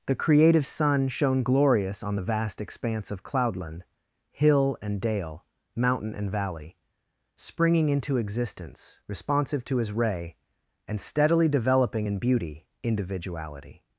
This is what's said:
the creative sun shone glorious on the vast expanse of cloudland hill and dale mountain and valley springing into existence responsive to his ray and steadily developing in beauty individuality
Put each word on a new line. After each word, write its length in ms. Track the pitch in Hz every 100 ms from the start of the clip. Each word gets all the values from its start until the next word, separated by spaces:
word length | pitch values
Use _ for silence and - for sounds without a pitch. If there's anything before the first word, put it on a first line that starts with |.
| -
the 80 |
creative 500 | 131 - 151 160 160
sun 420 | 139 - 151 139 135
shone 360 | - 139 131
glorious 600 | 120 131 143 113 95 101
on 120 | 104
the 80 | 101
vast 400 | 92 110 107 -
expanse 500 | 104 - 117 110 -
of 120 | 98
cloudland 600 | - 131 120 92 82 82 - _ _ _ _
hill 460 | - 151 143 135 -
and 200 | 104 101
dale 440 | 110 107 82 78 _ _ _
mountain 400 | - 123 127 107
and 160 | 101 101
valley 460 | 104 98 82 78 _ _ _ _ _ _ -
springing 460 | - - 165 170 151
into 300 | 143 135 131
existence 840 | 104 107 120 - 80 - - - -
responsive 560 | 98 - 143 139 139
to 140 | - 127
his 160 | 107
ray 420 | 104 113 90 85 _ _ _ _ _ -
and 100 | 104
steadily 480 | - - 151 170 165
developing 600 | 139 113 131 120 110 107
in 100 | 101
beauty 500 | 117 127 85 73 _ _
individuality 1040 | 120 104 92 95 92 85 78 71 67 - _